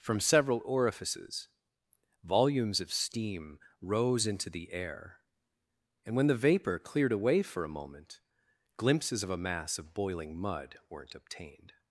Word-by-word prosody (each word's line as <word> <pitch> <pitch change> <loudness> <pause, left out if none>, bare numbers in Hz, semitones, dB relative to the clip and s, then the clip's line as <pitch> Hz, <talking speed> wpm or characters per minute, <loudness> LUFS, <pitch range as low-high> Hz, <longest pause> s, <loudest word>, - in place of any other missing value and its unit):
From 115 -3 -1
several 135 - +5
orifices 125 -5 -2 0.7
volumes 120 -7 +3
of 90 - -9
steam 90 -10 -3 0.2
rose 115 +5 +2
into 100 -3 -3
the 85 0 -11
air, 90 0 -9 0.8
and 110 - -6
when 135 +2 +4
the 145 - +6
vapor 150 - +3
cleared 140 -4 0
away 115 - +3
for 185 - -6
a 80 - -7
moment 70 -1 -13 0.6
glimpses 130 -1 +2
of 95 - -6
a 95 - -3
mass 85 -2 -3
of 80 +1 -16
boiling 85 -6 -5
mud 95 +1 -7
weren't - - -14
obtained. - - -16
105 Hz, 140 wpm, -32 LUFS, 90-125 Hz, 0.8 s, the